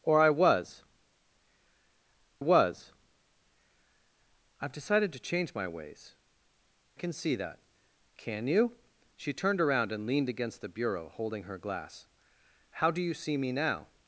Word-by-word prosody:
Or 155 -1 +6
I 155 0 +9
was 150 - +4 1.5
was. - - +4 1.7
I've 145 - -5
decided 205 +5 +2
to 130 - -10
change 175 -1 -2
my 95 -3 -3
ways." 80 -3 -12 0.8
"can 175 -1 -5
see - - -1
that." - - -8 0.6
"Can 110 +2 -6
you?" 230 +9 +3 0.4
She 145 - -4
turned 190 +6 0
around 135 -9 +3
and 105 0 -5
leaned 135 +2 +1
against 120 -2 -4
the - - -8
bureau, 110 -8 -3
holding 110 0 -6
her 95 +1 -10
glass. - - -8 0.6
"How 160 - +2
do 175 +1 -2
you 170 -2 -1
see 150 -2 -3
me 130 -2 -1
now?" 150 +4 -1
140 Hz, 135 wpm, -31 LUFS, 110-165 Hz, 1.7 s, I